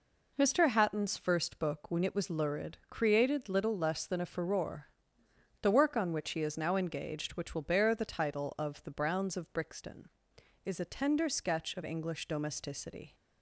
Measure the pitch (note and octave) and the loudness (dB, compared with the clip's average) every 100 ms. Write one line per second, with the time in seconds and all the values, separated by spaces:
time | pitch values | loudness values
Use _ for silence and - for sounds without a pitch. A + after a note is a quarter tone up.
0 | _ _ _ - C#4 D4+ D#4+ A3 G#3+ G#3 | _ _ _ 2 2 6 4 6 4 2
1 | G3+ - - F3 - - D#3 D3+ - E3+ | -2 -2 2 2 0 -2 -2 -2 -2 0
2 | F#3 G3+ F#3 D#3+ D3+ D3 D#3+ - _ - | 0 0 -2 -2 0 -2 -6 -12 _ 0
3 | A3+ G#3+ B3+ C#4+ - F#3+ A3 G3+ D#3+ D#3+ | 4 6 4 2 0 0 2 0 0 0
4 | - F3+ F3 - F3 G3 D#3+ D3 - _ | -2 -2 -2 -4 0 0 0 -6 -14 _
5 | _ _ _ _ _ _ G3+ A3+ D4+ A#3+ | _ _ _ _ _ _ 4 6 6 2
6 | F3+ D#3+ - D#3+ D#3 D#3 D#3+ F#3+ F#3 C#3+ | 0 -2 -2 -2 -2 0 0 0 0 -4
7 | D3 D3+ - - E3+ E3 C#3+ F3+ A3 A3+ | -6 -8 -8 -8 -6 -6 0 4 4 2
8 | - - D3+ C#3+ C#3+ - D3+ C#3+ - C#3+ | -4 -2 -2 -2 -6 -4 -4 -4 -10 -2
9 | D3+ F#3 G3 F#3 D#3+ - D#3+ - - - | 0 0 -2 -4 -4 -6 -6 -10 -14 -16
10 | - _ _ - _ _ - F3+ F3 - | -20 _ _ -20 _ _ -6 -4 -6 -2
11 | C#4+ D4 D#4+ - - D#3+ - - F3 E3 | 2 2 0 -2 -2 -2 -2 -8 -6 -4
12 | D#3+ D#3 - D3+ D3+ - - C#3 - - | -4 -6 -4 -4 -2 -6 -8 -10 -10 -12
13 | - _ _ _ | -16 _ _ _